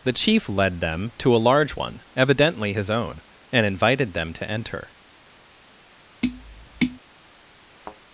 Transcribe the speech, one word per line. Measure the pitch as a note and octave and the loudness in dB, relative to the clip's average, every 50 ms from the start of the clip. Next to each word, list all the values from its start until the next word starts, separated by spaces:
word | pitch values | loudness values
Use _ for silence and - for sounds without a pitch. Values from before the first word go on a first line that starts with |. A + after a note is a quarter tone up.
| - | -2
The | B2+ A#2+ | -2 -2
chief | - - G#3+ A3 A3 - - | 0 2 2 2 2 2 0
led | G2+ F#2+ G2 F#2+ F2+ F2 | 0 2 2 2 0 -2
them | F2 E2 D#2+ E2+ G2 A2+ - - | -4 -4 -2 -4 -6 -8 -8 0
to | - C#3 A#2+ | 2 4 4
a | A2+ A2+ | 6 6
large | A#2+ C3+ D3 D3+ C3 | 4 4 4 2 0
one, | - - C2+ - A2+ - - - - | -4 -6 -8 -8 -8 -14 -20 -8 0
evidently | B2+ C3 C3+ C#3 B2+ C#3+ E3 C3+ - G#2+ G2+ | 0 2 2 4 4 4 2 2 -2 -4 -4
his | G2 A2 G2 F#2+ | -2 -4 -2 -2
own, | G#2+ A#2+ A2 E2 - D#2 - - - - - - | -2 -2 -2 -6 -10 -14 -18 -20 -20 -20 -12 0
and | - B2 A2 | 0 2 2
invited | G#2 F#2+ F2+ A2 A2+ C3 C3+ C#3 G#2 E2+ | 2 2 2 2 2 2 2 -2 -4 -4
them | F2 D#2+ E2 D#2+ | -6 -6 -6 -8
to | - - - | -10 -8 -6
enter. | G#2+ A2 A2+ - - - - - - - - - - - - - - - - - - - - - - - - - - - - - - - - B3 - - - - - - - - - - B3+ B3 B3 - - - - - - - - - - - - - - - - - - - - - - - | -6 -8 -6 -8 -10 -12 -12 -14 -20 -20 -20 -20 -20 -20 -20 -20 -20 -20 -20 -20 -20 -20 -20 -20 -20 -20 -20 -20 -20 -20 -20 -20 -8 -6 -6 -6 -6 -8 -18 -20 -20 -20 -20 -20 -4 -4 -4 -4 -4 -12 -20 -20 -20 -20 -20 -20 -20 -20 -20 -20 -20 -20 -20 -20 -20 -20 -20 -20 -20 -20 -20 -20